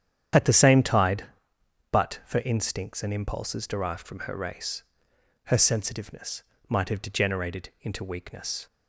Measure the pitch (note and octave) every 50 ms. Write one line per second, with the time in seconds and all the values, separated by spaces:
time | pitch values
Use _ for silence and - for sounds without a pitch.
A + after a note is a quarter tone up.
0 | _ _ _ _ _ _ - D3 - - A2+ - - C3+ C3 C3 B2+ - - G#2+
1 | F#2+ F#2 G2 G#2 - - _ _ _ _ _ _ _ _ _ _ _ _ - G#2+
2 | F2+ - - - - - - A#2+ A2 B2+ A#2 A2 - - - G#2+ F#2+ G#2+ - -
3 | - G2+ G2+ G#2 G2+ - - - G#2+ - - A2+ G#2+ - - G2+ F#2 F2 E2+ -
4 | - - - F#2 - - F#2+ F#2+ F#2 F2 - - - - - - _ _ _ _
5 | _ _ _ _ _ _ _ _ _ - B2+ A#2 - - A#2+ G#2+ G#2 - A2+ A2+
6 | G2+ - - - - - - - _ _ _ _ _ _ A#2 G2+ F#2 - A2 G2
7 | - G2+ - - G#2 G2 G2 F#2 F2+ F2 F2 F#2 - - _ _ _ A2+ G2+ -
8 | G#2 F#2 F2+ F2+ _ - - F#2 - - - - - _ _ _ _